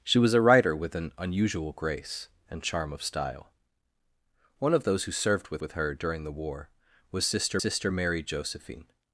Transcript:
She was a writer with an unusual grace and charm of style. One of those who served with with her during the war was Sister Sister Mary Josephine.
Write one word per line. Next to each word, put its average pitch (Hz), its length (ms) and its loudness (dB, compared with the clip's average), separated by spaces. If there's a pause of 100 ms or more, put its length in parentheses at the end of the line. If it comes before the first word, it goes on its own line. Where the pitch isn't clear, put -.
She - 160 4
was 117 140 6
a 117 80 6
writer 113 340 8
with 82 200 -6
an 82 220 -4
unusual 90 560 0
grace - 560 -6 (200)
and - 140 -10
charm 78 280 -4
of 71 120 -10
style. 67 480 -6 (1080)
One 147 140 2
of 147 100 2
those 95 220 0
who 92 60 -6
served - 380 0
with 78 140 -6
with 76 140 -8
her 76 220 -2
during 80 300 -4
the 76 80 -6
war 73 380 -8 (420)
was 92 140 -2
Sister - 340 0
Sister - 340 0
Mary 87 320 0
Josephine. - 640 -8 (280)